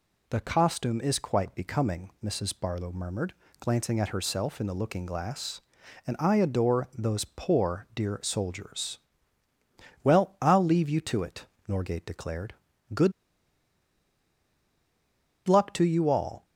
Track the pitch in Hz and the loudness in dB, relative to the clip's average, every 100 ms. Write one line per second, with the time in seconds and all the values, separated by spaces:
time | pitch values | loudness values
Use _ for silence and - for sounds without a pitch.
0 | _ _ _ 120 - 165 165 - 127 117 | _ _ _ -6 0 2 2 2 -2 -2
1 | 139 135 - 104 92 - - - 127 87 | -2 -4 0 0 0 -8 -4 -2 0 -2
2 | 92 _ 107 - 101 - 92 90 87 90 | -10 _ -8 -6 -6 -4 -6 -4 -6 -6
3 | 90 95 180 _ _ _ - 120 - 113 | -6 -6 -6 _ _ _ -2 -2 0 -2
4 | 107 98 - 95 117 - 104 92 110 95 | 0 -2 -4 -4 -4 -4 -6 -4 -6 -6
5 | 90 85 90 143 - - _ _ - - | -6 -6 -6 -8 -10 -12 _ _ -20 -12
6 | - 120 165 214 175 123 117 123 127 - | -8 -2 2 2 2 4 4 2 0 -4
7 | 110 107 - - - 156 90 90 - - | -2 -2 -6 -8 2 2 2 -2 -8 -4
8 | 104 101 - - 95 92 - - - - | -4 -2 -4 -2 -2 -6 -12 -10 -10 -10
9 | _ _ _ _ _ _ _ _ - _ | _ _ _ _ _ _ _ _ -20 _
10 | 135 175 190 _ 139 190 170 175 147 156 | 6 6 4 _ 4 4 6 2 2 -2
11 | - 113 87 - - _ - 98 87 85 | 0 -4 -4 -10 -20 _ -4 -4 -2 -6
12 | - - - 82 104 - _ _ _ 107 | -6 -10 -8 -6 -8 -14 _ _ _ 2
13 | 180 - _ _ _ _ _ _ _ _ | 2 2 _ _ _ _ _ _ _ _
14 | _ _ _ _ _ _ _ _ _ _ | _ _ _ _ _ _ _ _ _ _
15 | _ _ _ _ - 196 196 - 170 165 | _ _ _ _ 4 4 4 0 2 4
16 | 156 127 82 - _ | 2 2 0 -10 _